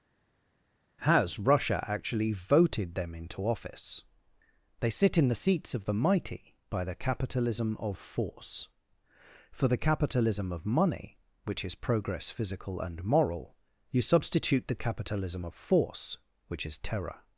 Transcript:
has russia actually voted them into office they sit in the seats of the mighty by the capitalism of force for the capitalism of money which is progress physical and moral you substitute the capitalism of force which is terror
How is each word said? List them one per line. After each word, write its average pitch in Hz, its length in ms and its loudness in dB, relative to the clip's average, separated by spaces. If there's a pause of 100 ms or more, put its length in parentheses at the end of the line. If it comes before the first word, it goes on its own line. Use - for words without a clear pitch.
(1040)
has 135 360 2
russia 113 480 2
actually 107 460 -2
voted 104 600 2
them 85 200 -6
into 82 340 -6
office - 560 -4 (760)
they 117 80 0
sit - 280 6
in 139 120 6
the 120 120 4
seats - 320 2
of 113 120 -4
the 107 80 0
mighty - 640 -2 (120)
by 92 140 -2
the 87 100 -4
capitalism 120 880 0
of 101 180 -4
force - 720 -4 (840)
for 127 200 0
the 123 80 2
capitalism 113 760 0
of 82 140 -6
money 135 520 0 (280)
which - 180 -4
is 92 100 -4
progress 104 560 -2
physical 95 520 -6
and 85 200 -8
moral 95 540 0 (340)
you 127 120 2
substitute - 680 2
the 123 140 -4
capitalism 95 640 -4
of 85 100 -10
force - 640 0 (300)
which 82 180 -6
is 76 120 -4
terror - 420 -4 (180)